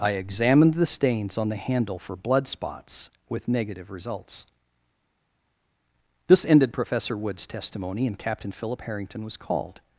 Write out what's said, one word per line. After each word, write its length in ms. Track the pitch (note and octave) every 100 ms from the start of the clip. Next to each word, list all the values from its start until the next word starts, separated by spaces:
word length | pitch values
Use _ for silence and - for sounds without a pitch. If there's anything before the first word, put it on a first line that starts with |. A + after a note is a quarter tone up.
"I 100 | G#2
examined 600 | G2+ F#2+ G2 A#2 C#3 D#3+
the 140 | D#3+ E3
stains 500 | - C3 A2+ G2+ -
on 120 | G#2+
the 60 |
handle 440 | G#2+ - B2+ G#2 F#2
for 160 | -
blood 320 | F#2 A2+ C3+ C3+
spots 640 | - D#2 C2 - - - _ _
with 180 | A#2 -
negative 440 | B2 G#2+ F#2+ F#2+
results." 560 | F#2+ A2+ G2+ - - - _ _ _ _ _ _ _ _ _ _ _ _ _ _ _ _ _ -
This 160 | F#3
ended 280 | - D3+ B2+
Professor 440 | A#2+ A#2 A#2+ - G#2+
Wood's 300 | G#2+ F#2 -
testimony 600 | G#2+ - G#2 F#2 G2+ B2+
and 100 | G2
Captain 360 | A2+ A2 G2+
Philip 300 | - A2 B2
Harrington 420 | - G#2 F#2+ G#2+
was 120 | A2 -
called. 440 | - - E2+ - _